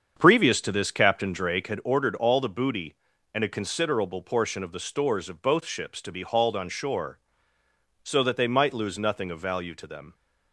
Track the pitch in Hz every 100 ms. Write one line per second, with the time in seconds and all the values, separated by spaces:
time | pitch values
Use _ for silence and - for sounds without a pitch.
0 | _ _ 170 233 110 107 - 101 95 -
1 | 104 - 98 87 90 90 - 104 - 135
2 | 127 98 117 131 127 92 135 104 78 _
3 | _ _ _ 110 110 - 98 - 165 123
4 | 95 92 - 120 107 101 92 90 - -
5 | 143 101 82 82 131 160 - - 80 -
6 | - 90 90 117 117 101 90 - 143 107
7 | 73 - _ _ _ _ _ _ _ _
8 | - 143 127 123 120 131 143 117 104 92
9 | 107 101 92 80 92 92 87 80 78 76
10 | 73 _ _ _ _